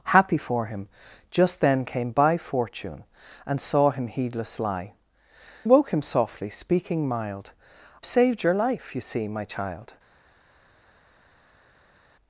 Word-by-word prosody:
Happy 190 -2 +6
for 120 -5 -3
him, 105 -2 -10 0.4
just 180 0 +3
then 135 -3 +3
came 120 0 -5
by 145 +7 +4
Fortune, 125 - -6 0.4
and 140 0 -3
saw 145 -1 +4
him 130 -2 -6
heedless 115 -1 -4
lie. 100 -5 -4 0.7
Woke 265 +5 +6
him 155 -4 0
softly, 115 -6 0
speaking 170 - -1
mild: 105 -5 -6 0.5
"Saved 245 -2 +4
your 170 0 +3
life, 220 - -2
you 125 - -4
see, 110 -4 -1
my 105 0 -6
child. 95 -4 -9
130 Hz, 120 wpm, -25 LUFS, 110-175 Hz, 0.7 s, Happy